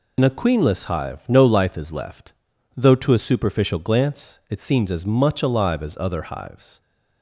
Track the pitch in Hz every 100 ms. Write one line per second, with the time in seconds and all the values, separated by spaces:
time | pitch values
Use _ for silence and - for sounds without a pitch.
0 | _ - 131 131 233 247 135 92 - 85
1 | 67 65 - 127 131 107 95 - 76 73
2 | 53 - - _ _ _ _ - 131 131
3 | - 117 - 123 104 - 101 87 87 113
4 | 143 139 - - _ 104 - 135 95 87
5 | 95 113 143 - 139 120 95 80 76 -
6 | 92 85 - - 50 - - - _ _
7 | _ _